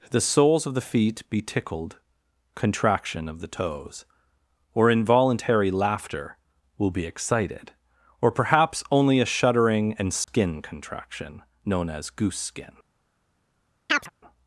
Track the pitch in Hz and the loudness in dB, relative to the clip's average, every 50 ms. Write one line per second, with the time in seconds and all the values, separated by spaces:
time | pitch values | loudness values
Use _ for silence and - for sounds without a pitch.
0 | - - - 117 - - - 151 143 147 160 156 - 143 131 131 - - - 120 | -8 0 0 0 0 2 4 6 6 6 4 2 0 -2 -4 -4 -4 0 2 2
1 | 107 110 113 - - _ - 104 104 - - 127 - - - 80 82 80 - _ | 2 2 0 -4 -10 _ -4 -4 -4 -2 -6 -4 -4 -4 -8 -8 -8 -10 -12 _
2 | _ _ _ _ _ _ _ _ _ _ _ - - 107 101 - - 110 98 90 | _ _ _ _ _ _ _ _ _ _ _ -2 -2 -2 0 2 2 2 2 0
3 | - - - 82 80 80 80 80 87 82 - - 92 85 73 71 - - - - | -4 -8 -8 -8 -8 -8 -10 -10 -12 -12 -6 -6 -4 -4 -4 -8 -12 -14 -16 -18
4 | - _ _ _ _ _ _ _ _ _ _ _ _ _ _ 113 110 117 117 113 | -20 _ _ _ _ _ _ _ _ _ _ _ _ _ _ 4 4 4 4 4
5 | 110 104 120 127 131 131 123 110 - - 117 107 101 95 92 95 101 104 104 104 | 4 4 4 4 4 4 2 0 0 2 2 2 2 2 0 0 0 0 -2 -4
6 | - - - 76 71 73 - _ _ _ _ _ _ _ _ - 104 98 87 95 | -6 -10 -10 -10 -10 -12 -16 _ _ _ _ _ _ _ _ -2 -2 0 0 -2
7 | 82 82 - - - - 127 113 101 82 - - - - _ _ _ _ _ _ | -6 -6 -8 -10 -4 -2 0 0 0 -4 -6 -12 -16 -20 _ _ _ _ _ _
8 | _ _ _ _ - 120 - - 117 - 147 156 160 160 - - - - 143 139 | _ _ _ _ 0 0 2 2 2 4 4 4 4 2 -2 -12 -2 2 4 4
9 | 139 135 135 131 120 - - - - 123 120 120 117 113 110 107 107 107 107 - | 4 6 4 4 2 0 0 2 2 2 4 4 4 4 2 2 0 -2 -2 -2
10 | 101 92 - - - - - 117 101 87 78 78 - - 82 76 71 - - - | -2 -2 -2 -4 -8 -2 0 0 0 0 -2 -6 -10 -12 -14 -14 -12 -12 -12 -12
11 | - _ - - 80 76 76 90 - _ _ _ _ 101 98 90 87 82 78 76 | -12 _ -14 -14 -12 -14 -14 -18 -20 _ _ _ _ -2 -2 -2 -2 -4 -6 -8
12 | 73 - _ - 110 98 - - - - _ - - - - - _ _ _ _ | -10 -12 _ -2 -2 -2 -2 -4 -10 -10 _ -14 -16 -16 -20 -20 _ _ _ _
13 | _ _ _ _ _ _ _ _ _ _ _ _ _ _ _ _ _ - 302 277 | _ _ _ _ _ _ _ _ _ _ _ _ _ _ _ _ _ -2 -2 -2
14 | - - _ _ - - _ _ _ | -2 -8 _ _ -20 -20 _ _ _